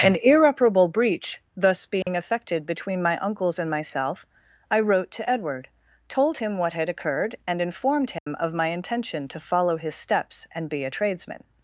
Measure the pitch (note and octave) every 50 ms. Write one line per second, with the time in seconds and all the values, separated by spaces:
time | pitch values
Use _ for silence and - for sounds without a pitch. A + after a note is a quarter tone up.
0 | - G3 F#3+ F3 - B3+ D4 D#4 D#4 D4 C4+ - B3+ A3+ G3 F#3+ F3+ E3+ E3 G#3+
1 | B3 A3+ F3 - - - - - _ _ _ F#3 F3+ F#3+ F#3 - - _ - F#3+
2 | F#3 F3+ F3+ F3 - - A3+ A#3 _ - F3+ D#3+ D3+ D#3 E3+ - - G3 F#3+ F#3
3 | F3 E3+ E3+ - - G3+ A3 G3+ F#3+ F3 E3 - E3 D#3+ D#3 D3+ D#3 - - C#3
4 | C3+ C3+ F3 - - _ _ _ _ _ _ _ _ _ - A3 A3 G#3 G3+ F#3
5 | F#3 _ - - - A#3+ B3+ A#3+ F#3+ D3+ C3+ B2+ C3 _ _ _ _ _ _ _
6 | _ _ - C4+ C4+ D#4 D#4 - A3+ G#3+ G#3 F#3 F3 E3+ E3+ E3+ D#3+ E3 E3+ -
7 | - D#3+ C#3 D3 F#3 A3+ - - _ - F3 F3 F3 F3 F3 - - C4+ D4 D4
8 | C4+ - - E3 _ D3 D3 - E3 E3 D#3+ E3+ E3 D#3+ E3+ F3+ F3 - A#3+ A#3+
9 | A3+ - - D#3 C#3 C3+ - D#3 - - F3+ F3+ F3+ F3 E3 D#3+ E3 D#3 - -
10 | - - G#3+ F3 - _ - - - - - - E3 D3+ D3+ C#3+ C3+ C3 - -
11 | G#3 G#3 F#3 E3+ - - - - - _ _ _